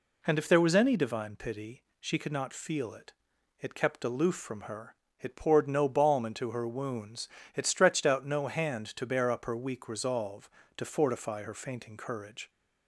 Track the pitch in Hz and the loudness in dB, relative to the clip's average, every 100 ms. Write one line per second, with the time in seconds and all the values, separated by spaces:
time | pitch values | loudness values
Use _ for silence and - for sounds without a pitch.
0 | _ _ - 156 - 170 170 180 262 220 | _ _ 0 0 6 6 8 6 6 2
1 | 127 117 107 104 123 104 110 127 _ _ | 0 -2 -6 -8 -8 -6 -10 -14 _ _
2 | - 156 156 143 131 - - 156 117 101 | -4 -4 -2 -4 -4 -8 -4 -4 -4 -8
3 | - _ _ _ _ _ 135 - 151 - | -20 _ _ _ _ _ -12 0 0 0
4 | 123 123 175 175 - 107 - 107 110 _ | -4 2 0 0 -10 -10 -10 -12 -12 _
5 | _ _ 131 - 165 151 139 139 143 127 | _ _ -12 -4 6 6 6 0 2 4
6 | 147 139 113 110 120 117 117 123 139 120 | 4 4 -2 -6 -6 -4 -4 -4 -4 -6
7 | 104 117 - - - - - - 185 - | -8 -12 -14 -16 -8 -4 -4 6 6 6
8 | 151 135 139 147 139 160 160 117 107 - | 2 2 0 -4 -2 -2 -2 -4 -8 -8
9 | 120 131 123 117 - 117 131 123 - 107 | -2 0 2 0 -2 -4 -4 -8 -8 -4
10 | 127 127 104 101 - _ _ - 127 - | -2 -2 -4 -10 -18 _ _ -10 -6 2
11 | 143 117 - 104 104 104 - 123 - 107 | 2 2 -6 -8 -8 -10 -10 -10 -12 -14
12 | - 113 104 117 - _ _ _ | -8 -8 -10 -16 -18 _ _ _